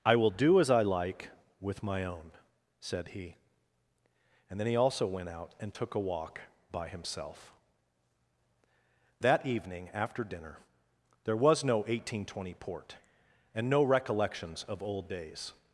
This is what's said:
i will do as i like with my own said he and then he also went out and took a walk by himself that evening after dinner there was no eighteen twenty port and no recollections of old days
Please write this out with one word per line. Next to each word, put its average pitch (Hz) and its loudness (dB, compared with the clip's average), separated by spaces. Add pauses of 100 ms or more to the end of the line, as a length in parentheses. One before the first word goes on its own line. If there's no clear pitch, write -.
i 117 8
will 110 6
do 156 6
as 143 4
i 117 8
like 92 -2 (300)
with 98 -6
my 95 -2
own 85 -8 (480)
said 90 -6
he 90 -12 (1120)
and 95 -6
then 107 0
he 117 2
also 123 4
went 92 -4
out 85 -12
and 104 -10
took - -6
a 107 0
walk 87 -6 (300)
by 85 -6
himself - -12 (1700)
that 143 4
evening 92 -4
after 110 -2
dinner 85 -10 (680)
there 110 0
was 147 4
no 113 4
eighteen 113 -4
twenty 92 -8
port - -10 (580)
and 117 -2
no 147 6
recollections 107 0
of 98 -8
old 98 -6
days 85 -10 (200)